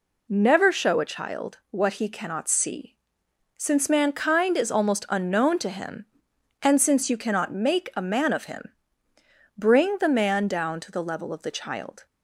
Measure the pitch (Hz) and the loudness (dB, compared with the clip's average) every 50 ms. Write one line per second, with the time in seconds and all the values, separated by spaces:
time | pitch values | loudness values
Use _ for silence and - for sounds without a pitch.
0 | _ _ _ _ _ _ 196 202 202 233 294 330 392 381 - - - 185 170 160 | _ _ _ _ _ _ 0 2 4 6 6 6 4 4 2 2 0 0 0 0
1 | 151 - - - - - 95 - - - - _ _ _ - 185 202 196 202 - | -2 -4 -6 -10 -10 -10 -8 -10 -10 -10 -12 _ _ _ -2 0 0 0 0 -2
2 | 214 208 214 - 214 165 165 156 - - - - - - 87 - - - _ _ | -6 -6 -6 -10 -10 -8 -8 -8 -4 -2 -2 -2 -2 -4 -6 -10 -14 -18 _ _
3 | _ _ _ _ _ _ _ _ _ _ _ _ - - 294 285 285 - 302 294 | _ _ _ _ _ _ _ _ _ _ _ _ -2 0 0 0 2 2 2 2
4 | 294 285 285 - - 311 311 330 359 381 349 330 247 - - 214 208 208 202 202 | 2 0 -2 -2 0 2 2 2 2 2 0 0 0 0 0 0 2 2 0 -2
5 | - - - 190 180 180 185 208 254 302 339 349 - 190 190 185 - - - - | -2 -4 -4 -2 -2 0 2 2 2 2 2 0 -4 -6 -8 -8 -10 -12 -12 -14
6 | 208 _ _ _ _ _ _ _ _ _ _ _ - 277 285 277 - 302 285 254 | -18 _ _ _ _ _ _ _ _ _ _ _ 2 4 4 4 4 4 2 2
7 | - - 247 226 - 233 202 190 175 - - 190 214 269 349 359 349 - - 202 | 2 -2 -4 -4 -2 -2 0 0 -2 -2 -4 -2 0 0 0 0 -4 -6 -8 -6
8 | 185 185 202 247 311 302 185 - - - - - - - _ _ _ _ _ _ | -4 -2 -2 0 0 0 -2 -2 -4 -10 -14 -14 -14 -18 _ _ _ _ _ _
9 | _ _ _ _ _ _ _ _ _ _ _ - 208 214 233 262 330 392 415 370 | _ _ _ _ _ _ _ _ _ _ _ 0 4 6 6 6 6 4 0 0
10 | 370 320 277 233 208 196 196 202 208 202 190 170 165 160 160 165 - - - 185 | 2 2 4 4 4 2 2 0 0 0 -2 -2 -4 -4 -6 -8 -10 -8 -6 -6
11 | 170 170 165 156 170 165 165 151 - 160 - - - 139 131 101 - - _ - | -4 -4 -6 -6 -6 -8 -10 -8 -8 -8 -8 -8 -8 -8 -8 -8 -8 -12 _ -18
12 | - _ _ _ | -20 _ _ _